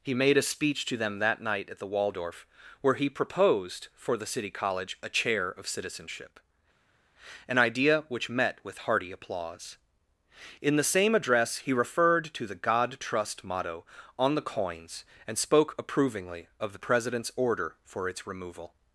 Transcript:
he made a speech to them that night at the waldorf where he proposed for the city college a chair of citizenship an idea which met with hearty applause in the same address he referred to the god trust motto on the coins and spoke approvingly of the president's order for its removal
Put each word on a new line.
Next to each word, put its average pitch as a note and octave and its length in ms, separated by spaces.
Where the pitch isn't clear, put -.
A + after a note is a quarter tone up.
he C3+ 100
made C3+ 240
a C#3 40
speech - 460
to B2+ 100
them G#2 220
that G#2+ 220
night G2+ 280
at F#2+ 100
the G#2 80
waldorf G2 600
where C3+ 140
he C#3+ 140
proposed C#3 840
for - 240
the G#2+ 80
city G#2 240
college F#2+ 540
a G#2+ 60
chair G2+ 400
of G2 180
citizenship - 720
an B2+ 100
idea C3 500
which A#2+ 220
met A#2+ 340
with G2 140
hearty G2 320
applause F2+ 680
in D3 140
the D3 80
same G#3 320
address A#2+ 420
he - 140
referred E3 600
to A#2+ 120
the G2 80
god A#2+ 460
trust - 440
motto F2+ 400
on C#3 200
the D3 60
coins E2+ 640
and A2+ 100
spoke D3+ 400
approvingly G2 720
of G#2+ 120
the G2 60
president's A#2+ 580
order G#2+ 460
for F#2 260
its F#2 200
removal F2 480